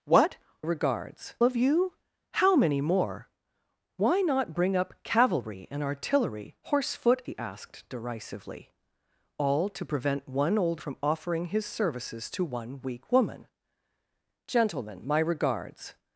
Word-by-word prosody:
"What, - - +6 0.2
regards 150 -6 -3
of 250 +1 +5
you? 305 +10 +3 0.4
How 380 0 +5
many 150 - +4
more? 180 +5 0 0.7
Why 380 +3 +3
not 265 - +1
bring 180 +3 +2
up 180 - -3
cavalry 120 - +2
and 145 +1 -3
artillery, 140 - -1
horse, 285 -2 0
foot?" 250 +2 +3
he - - -10
asked, - - -10
derisively. 120 -3 -9 0.7
"All 145 +7 +2
to 195 - -7
prevent 140 -1 -2
one 145 +10 +1
old 170 -4 0
from 145 -3 -8
offering 165 +3 -1
his 210 +4 -1
services 125 - -3
to 180 - -1
one 125 -2 -7
weak 125 - -8
woman! 255 0 +3 1.0
Gentlemen, 125 - 0
my 150 +2 +3
regards!" 150 -7 -2
160 Hz, 130 wpm, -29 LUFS, 135-220 Hz, 1.0 s, What